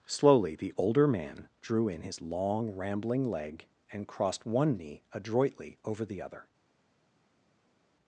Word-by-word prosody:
Slowly 135 - +6
the - - -7
Older 145 +6 +5
Man 110 - -3
drew 115 -1 +1
in 85 -6 -6
his 95 -1 -9
long, 100 +7 -2
rambling 105 +7 -2
leg 80 -9 -5 0.3
and 105 -1 -9
crossed - - -3
one 130 +4 +2
knee 75 -4 -14
adroitly 120 +6 -2
over 110 +1 -4
the - - -9
other. - - -13
110 Hz, 135 wpm, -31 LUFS, 95-120 Hz, 0.3 s, Slowly